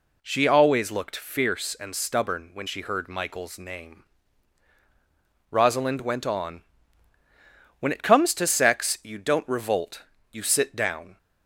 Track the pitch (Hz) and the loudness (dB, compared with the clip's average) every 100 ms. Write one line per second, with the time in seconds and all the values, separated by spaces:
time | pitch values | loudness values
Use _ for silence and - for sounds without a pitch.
0 | _ _ - 131 139 143 147 127 101 104 | _ _ -6 0 4 6 6 4 0 -6
1 | 92 - - - 123 92 - - 98 95 | -6 -14 -8 -2 -2 -2 -6 -10 -10 -8
2 | - 120 101 87 85 92 98 98 92 98 | -2 -2 -2 -6 -8 -12 -10 -10 -6 -6
3 | 85 92 90 92 90 - 90 90 82 80 | -6 -6 -6 -8 -12 -12 -12 -12 -14 -20
4 | _ _ _ _ _ _ _ _ _ _ | _ _ _ _ _ _ _ _ _ _
5 | _ _ _ _ _ 110 120 123 131 131 | _ _ _ _ _ 4 4 4 -2 -4
6 | 120 123 123 101 82 85 _ _ _ _ | -4 -4 -2 -4 -4 -10 _ _ _ _
7 | _ _ _ _ - _ _ _ 135 - | _ _ _ _ -20 _ _ _ -4 -2
8 | - 247 339 - 175 - 123 120 - - | 6 6 6 0 0 4 4 4 -4 -6
9 | 113 107 98 151 - 123 110 101 82 - | -8 -6 0 0 0 -4 0 -2 -2 -12
10 | - _ _ 110 - - - - 104 80 | -20 _ _ -10 -2 0 0 0 -2 -2
11 | 85 92 _ _ | -12 -20 _ _